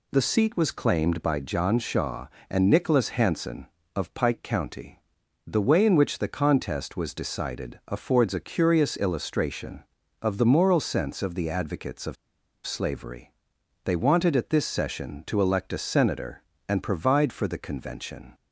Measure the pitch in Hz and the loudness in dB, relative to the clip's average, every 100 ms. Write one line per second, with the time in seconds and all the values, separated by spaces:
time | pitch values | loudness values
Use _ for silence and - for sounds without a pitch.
0 | _ 135 - - 220 - 160 - 120 85 | _ 0 2 2 2 2 -2 0 2 2
1 | 80 87 82 76 69 90 90 117 - 110 | 2 0 -2 -2 -2 0 2 0 0 -2
2 | 69 58 - - - 95 95 160 175 147 | -2 -6 -12 -18 -4 2 4 4 4 2
3 | 113 - 107 82 - 60 69 _ _ - | 2 0 2 0 -6 -10 -16 _ _ -6
4 | 90 - 120 120 - 107 69 - - - | -6 -2 -2 -2 -2 -2 -2 -8 -14 -18
5 | _ _ _ _ - 107 101 170 220 165 | _ _ _ _ -4 0 4 4 6 6
6 | 143 - 101 - 143 139 - 73 - - | 4 0 -6 0 2 4 2 -4 -4 -6
7 | 80 - 76 - 73 64 62 - - 101 | -6 -4 -8 -4 -6 -6 -10 -12 -8 -10
8 | - 127 110 92 - - 165 165 139 - | 2 2 4 0 -4 0 2 4 2 0
9 | 98 80 - - 76 - - 76 _ _ | -2 -2 -4 -2 -2 -4 -12 -12 _ _
10 | _ _ 110 101 117 143 190 175 - 98 | _ _ -4 2 4 6 4 2 2 -2
11 | 76 - 98 87 80 87 80 82 71 - | -2 -4 -4 -2 -2 -2 -4 -6 -8 -8
12 | - 69 _ _ _ _ - - 87 67 | -10 -10 _ _ _ _ -12 -4 -4 -4
13 | 58 62 - _ _ _ _ _ - 87 | -8 -14 -16 _ _ _ _ _ -2 0
14 | 117 170 175 139 - 156 - - 71 - | 2 4 4 0 2 0 0 -4 -4 -6
15 | 69 73 - 104 95 95 - 87 - 151 | -10 -10 -4 0 2 0 -2 -8 0 2
16 | 120 69 62 73 _ _ - 98 - 87 | 2 0 -8 -12 _ _ -4 -4 -2 0
17 | 127 143 147 - 95 82 - 69 - 62 | 2 2 0 -2 -4 -4 -6 -6 -6 -10
18 | - 69 - - _ | -12 -12 -16 -20 _